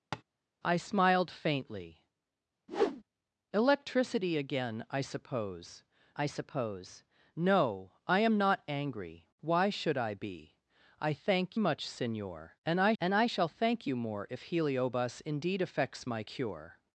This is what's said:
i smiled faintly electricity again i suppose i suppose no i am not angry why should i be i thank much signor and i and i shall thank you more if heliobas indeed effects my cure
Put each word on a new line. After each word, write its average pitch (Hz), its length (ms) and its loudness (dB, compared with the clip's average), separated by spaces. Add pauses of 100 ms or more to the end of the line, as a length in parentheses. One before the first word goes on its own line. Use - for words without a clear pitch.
(640)
i 175 120 4
smiled 185 540 4
faintly 110 760 -4 (1500)
electricity 233 840 2
again 127 540 -2
i 139 100 -2
suppose 104 840 -6 (320)
i 147 100 0
suppose 110 800 -6 (300)
no 151 560 2 (160)
i 185 120 4
am 226 180 4
not 196 320 2
angry 110 580 -6 (140)
why 170 280 2
should 156 280 -2
i 113 160 0
be 90 420 -10 (440)
i 151 120 2
thank 185 460 0
much 185 300 0
signor 98 800 -6
and 170 160 2
i 214 180 4
and 185 160 2
i 226 140 4
shall 180 200 0
thank 226 400 -2
you 135 80 0
more 107 340 -4
if - 200 -10
heliobas 127 720 0
indeed 165 400 -2
effects - 440 -2
my 113 180 -4
cure 87 580 -8 (160)